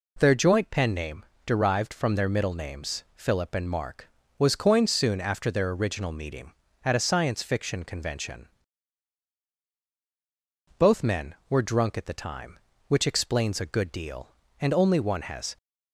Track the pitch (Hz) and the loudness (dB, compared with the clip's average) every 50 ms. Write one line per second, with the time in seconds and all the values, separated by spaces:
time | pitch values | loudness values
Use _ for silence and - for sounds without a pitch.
0 | _ _ _ - 151 143 135 120 - 170 202 220 208 _ - 151 135 117 98 87 | _ _ _ 4 6 6 6 6 6 6 6 6 2 _ 0 0 0 2 0 -2
1 | 82 78 76 87 - _ _ _ _ - 123 107 104 98 95 101 110 - - - | -4 -6 -8 -12 -16 _ _ _ _ -2 0 2 4 2 2 2 -2 -4 -6 -4
2 | - 117 104 98 98 95 98 104 98 95 87 82 78 69 69 71 73 - - - | -2 0 2 2 2 2 2 2 0 0 -2 -4 -8 -8 -10 -10 -8 -8 -8 -8
3 | - _ _ - - - 107 90 87 - - 95 90 90 87 82 71 62 - - | -10 _ _ -6 -2 0 0 0 -2 -2 -4 -4 -2 -2 -2 -4 -4 -6 -10 -14
4 | - _ _ _ _ _ _ _ 143 139 - - - 202 214 233 233 - - - | -20 _ _ _ _ _ _ _ 2 2 2 4 4 4 4 6 4 2 0 0
5 | - 120 101 92 90 101 98 - - 123 90 104 95 92 92 90 107 101 - - | 2 0 0 0 -2 -4 -4 -2 -4 -2 -2 0 -2 -2 -2 -2 -2 -4 -2 -4
6 | 98 85 80 78 78 73 69 64 64 71 _ _ _ _ _ _ - 131 123 120 | -6 -6 -6 -8 -10 -10 -10 -12 -14 -16 _ _ _ _ _ _ -2 0 0 2
7 | - - 185 175 165 139 110 - - - 127 117 - - - 92 87 - - 87 | 2 2 2 2 2 0 -2 -4 -4 -4 -4 -4 -2 -6 -8 -8 -8 -8 -10 -8
8 | 82 82 71 69 - - - 58 - _ _ _ _ _ _ _ _ _ _ _ | -6 -6 -6 -6 -10 -12 -12 -16 -18 _ _ _ _ _ _ _ _ _ _ _
9 | _ _ _ _ _ _ _ _ _ _ _ _ _ _ _ _ _ _ _ _ | _ _ _ _ _ _ _ _ _ _ _ _ _ _ _ _ _ _ _ _
10 | _ _ _ _ _ _ _ _ _ _ _ _ _ _ - _ 165 196 220 - | _ _ _ _ _ _ _ _ _ _ _ _ _ _ 0 _ 4 4 6 4
11 | - 117 98 82 69 71 - _ _ _ 135 135 113 - 117 117 117 104 - 113 | 2 0 0 0 -4 -8 -14 _ _ _ 0 0 0 2 0 0 0 0 -2 -6
12 | - - - - - 80 69 67 117 - 90 - _ _ _ _ _ _ 143 139 | -8 -8 -10 -8 -8 -10 -10 -10 -12 -16 -20 -20 _ _ _ _ _ _ 2 2
13 | - 139 - - - _ 123 120 113 107 98 - 92 - - 117 98 82 - 92 | 2 0 0 -2 -2 _ 0 0 0 0 -2 -4 -6 -2 -2 -2 -2 -2 -6 -10
14 | 80 73 67 64 64 _ _ _ _ _ _ _ 143 143 151 175 190 190 185 156 | -8 -8 -10 -12 -14 _ _ _ _ _ _ _ -2 0 2 4 4 4 4 2
15 | 107 104 98 85 80 - 80 62 - - - _ _ _ _ _ _ _ | 2 0 -2 -2 -4 -8 -10 -8 -10 -10 -12 _ _ _ _ _ _ _